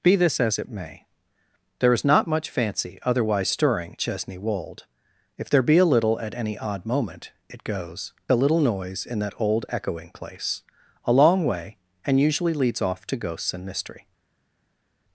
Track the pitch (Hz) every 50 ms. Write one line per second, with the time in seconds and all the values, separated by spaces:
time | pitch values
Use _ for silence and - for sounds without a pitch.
0 | - 175 202 180 175 165 - - 127 113 - - - - 107 98 87 78 76 -
1 | _ _ _ _ _ _ _ _ _ _ _ _ _ _ _ _ - 123 123 110
2 | - 143 147 202 - 170 156 160 - - - - 117 107 98 - - 90 - -
3 | - 127 120 127 110 107 107 98 95 - - - 156 139 113 90 85 87 - -
4 | - 123 101 95 - - 95 92 98 110 107 92 82 85 87 - - _ _ _
5 | _ _ _ _ _ _ _ - - - - 135 123 143 151 175 185 175 139 117
6 | 107 110 113 - 113 107 104 120 113 107 104 - - 107 101 95 90 113 123 143
7 | 123 90 80 82 - - _ _ _ _ - 113 _ - 104 95 87 85 87 -
8 | - - _ _ _ - 131 120 131 147 160 170 151 123 104 95 92 92 95 -
9 | - - 123 104 104 101 - - 113 104 107 113 113 - - 110 - 101 85 82
10 | 87 87 _ - 90 - - - - - - - _ _ _ _ _ _ _ _
11 | _ - 120 135 143 160 185 190 170 131 95 87 82 98 - _ _ _ _ _
12 | _ - 135 135 143 156 151 - 175 170 160 147 135 120 110 - 110 92 90 -
13 | - - 135 120 107 87 82 - - - - 90 92 98 - - - - - -
14 | _ _ _ _ _ _ _ _ _ _ _ _ _ _ _ _ _ _ _ _
15 | _ _